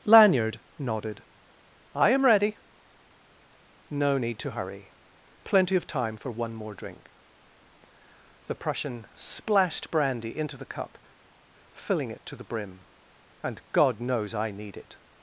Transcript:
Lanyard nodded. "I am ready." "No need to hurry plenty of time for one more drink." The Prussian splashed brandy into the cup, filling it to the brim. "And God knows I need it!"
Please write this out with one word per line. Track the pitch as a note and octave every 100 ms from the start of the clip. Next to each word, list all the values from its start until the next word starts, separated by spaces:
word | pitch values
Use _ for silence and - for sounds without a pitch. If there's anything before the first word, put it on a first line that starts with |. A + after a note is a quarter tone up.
Lanyard | - A3 G#3+ C#3 A2 - - -
nodded. | C3 A2 A2 G#2+ - - - - - - -
"I | C#3+ D3
am | C4+
ready." | C4 G#3 G#3 - - - - - - - - - - - - - -
"No | C#3+ C#3+ C#3
need | A#2+ A2
to | C#3 A2
hurry | F#2+ G2 - - - - - -
plenty | - G3 F#3
of | F#3+
time | - C#3+ A#2 A2
for | C3+
one | A2 A#2
more | A2+ G#2+
drink." | G2+ G2+ F2+ - - - - - - - - - - - - - - -
The |
Prussian | C3+ D#3 C#3+ C#3 A#2+ A2
splashed | - - - - G3+ F#3 - -
brandy | D#3+ C#3 B2 A2
into | - D#3 B2+
the |
cup, | C3 - - - - - - - - - -
filling | - - F3+ B2
it | G#2+
to | -
the | A2+ G#2+
brim. | A2+ G2+ F#2 F#2 - - - - -
"And | C#3+ A2 -
God | F3+ C#3 G#2+
knows | B2 B2 G#2
I | G#2 A2
need | G2+ G#2 F2+
it!" | - - - -